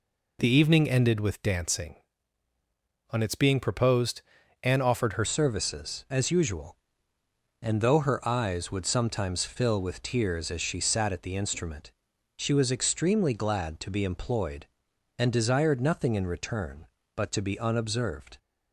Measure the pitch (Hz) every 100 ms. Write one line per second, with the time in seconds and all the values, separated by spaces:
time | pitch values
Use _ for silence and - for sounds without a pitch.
0 | _ _ _ - 123 131 156 160 147 127
1 | 120 107 104 - 107 90 82 - 82 -
2 | _ _ _ _ _ _ _ _ _ _
3 | _ 113 110 - 139 135 - - 127 123
4 | 120 - _ _ _ _ 123 135 127 120
5 | 117 101 104 - 147 101 - 73 80 -
6 | - 131 123 175 139 85 73 - _ _
7 | _ _ _ _ _ _ 113 110 117 156
8 | 139 120 117 120 107 87 - 95 - 127
9 | 117 - 95 90 - - 123 104 90 -
10 | - 127 104 82 80 85 - 90 - 113
11 | 107 90 92 95 101 - 85 76 - _
12 | _ _ _ - - 143 127 127 - -
13 | 165 220 170 107 107 104 80 80 - 101
14 | 95 87 - 120 82 71 - _ _ _
15 | _ - 123 117 113 131 156 131 139 175
16 | 131 104 90 85 - 113 82 71 80 _
17 | _ - 104 - 101 101 117 117 110 113
18 | 117 69 - - _ _ _